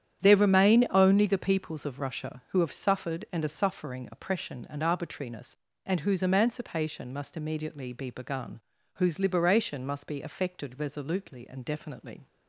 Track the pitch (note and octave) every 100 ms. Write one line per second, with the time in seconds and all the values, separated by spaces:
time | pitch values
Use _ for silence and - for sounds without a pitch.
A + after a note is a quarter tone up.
0 | _ _ G3 G3+ G3+ F#3+ G3+ A#3 B3 F#3+
1 | F#3+ G3+ G#3 F#3+ - F#3+ - D#3+ D3 B2+
2 | C3+ - B2 B2+ _ F#3+ E3 - - G3
3 | F3 E3 - F3 D3+ - G3 - D3 B2+
4 | B2+ - - F3+ - C3 - C#3+ D#3+ F3
5 | E3 - B2+ A#2 - - _ _ - F3+
6 | D#3+ F#3 F#3 F#3+ A#3+ - - E3 D#3 -
7 | B2 C#3 C#3 D#3+ D3+ D#3 D#3 C#3+ B2+ B2
8 | C3 B2+ B2 C3+ A#2+ A2+ _ _ _ -
9 | F3+ D#3 F#3+ F3+ F3 G#3+ - C3+ C3 C#3+
10 | - D3 - - F3+ - C3+ B2+ D3 -
11 | C#3 F#3 - B2+ - C3+ B2 D3 - A#2+
12 | A#2+ - C3+ _